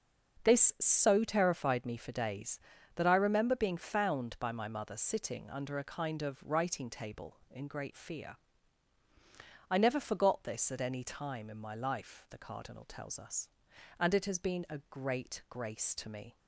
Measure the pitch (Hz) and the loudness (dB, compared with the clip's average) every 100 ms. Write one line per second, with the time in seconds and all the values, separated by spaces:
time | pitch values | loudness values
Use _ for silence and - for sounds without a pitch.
0 | _ _ _ - - 240 - - - - | _ _ _ 0 6 8 8 6 6 8
1 | 220 202 226 214 180 170 143 123 123 117 | 8 6 4 4 4 4 0 0 -2 -8
2 | - 120 110 101 113 - - - - - | -6 -4 -4 -4 -8 -10 -12 -20 -14 0
3 | 175 185 202 208 240 254 202 170 - 214 | 4 6 6 4 2 2 0 -2 -2 0
4 | 202 143 120 - 120 117 107 107 107 101 | 2 0 -4 -4 -4 -4 -6 -6 -8 -2
5 | - 220 - 113 107 139 143 143 139 - | 0 0 -4 -8 -8 -8 -4 -6 -6 -4
6 | 160 156 147 135 139 156 175 - 123 - | -4 -2 -4 -6 -2 0 0 -4 -8 -8
7 | 110 - - - _ 123 143 147 143 - | -10 -10 -14 -16 _ -10 -8 -6 -8 -10
8 | - 156 - - _ _ _ _ _ _ | -12 -10 -12 -16 _ _ _ _ _ _
9 | _ _ _ - - - _ 185 220 277 | _ _ _ -20 -20 -20 _ 4 4 4
10 | - 180 196 - - 101 - 127 127 127 | -2 2 2 2 -6 -2 -2 0 -4 -4
11 | 123 - 143 123 107 107 107 110 131 120 | -8 -8 -8 -8 -10 -10 -10 -6 -4 -4
12 | - - _ - - 110 110 113 113 - | -8 -20 _ -18 -10 -10 -10 -16 -14 -14
13 | 110 - 107 - - _ _ - - - | -10 -10 -8 -8 -8 _ _ -20 -20 -2
14 | 175 196 202 180 190 180 175 151 _ 139 | 2 2 0 -4 -2 -4 -6 -10 _ -6
15 | 135 127 - - - 123 113 110 - - | -4 -4 -4 -14 -12 -8 -8 -4 -4 -4
16 | 110 104 104 _ | -8 -12 -14 _